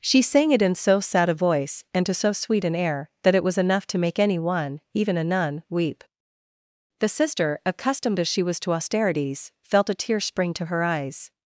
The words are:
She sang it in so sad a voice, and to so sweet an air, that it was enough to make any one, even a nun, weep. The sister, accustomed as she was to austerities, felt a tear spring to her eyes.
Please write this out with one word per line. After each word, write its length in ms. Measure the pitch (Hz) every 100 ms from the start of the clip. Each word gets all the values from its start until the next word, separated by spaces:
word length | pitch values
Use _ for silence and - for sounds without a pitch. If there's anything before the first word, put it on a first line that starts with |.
She 200 | - 262
sang 280 | 247 277 311
it 120 | 254
in 100 | 190
so 260 | 185 - 196
sad 300 | 196 190 175
a 60 |
voice, 500 | 160 180 151 139 - _
and 140 | 185 180
to 80 |
so 180 | 185 208
sweet 320 | 202 - 214
an 100 | 175
air, 360 | 170 175 143 143 _
that 140 | 185
it 80 | 185
was 160 | 185 180
enough 260 | 185 190 -
to 120 | 185
make 180 | 170 185
any 220 | 208 175
one, 420 | 165 180 143 147 _
even 200 | 208 208
a 80 | 170
nun, 380 | 165 185 156 147 _
weep. 340 | 175 165 - - _ _ _ _ _ _ _ _ _
The 100 | 214
sister, 500 | - 302 - 156 147 185
accustomed 520 | - 262 277 - 190
as 80 | 165
she 140 | -
was 180 | 180 170
to 120 | -
austerities, 760 | 165 - 220 208 147 139 139 - _
felt 300 | _ 202 202
a 40 |
tear 240 | 196 - 214
spring 340 | - - 180
to 100 | 165
her 180 | 170 170
eyes. 480 | 170 160 135 - - _ _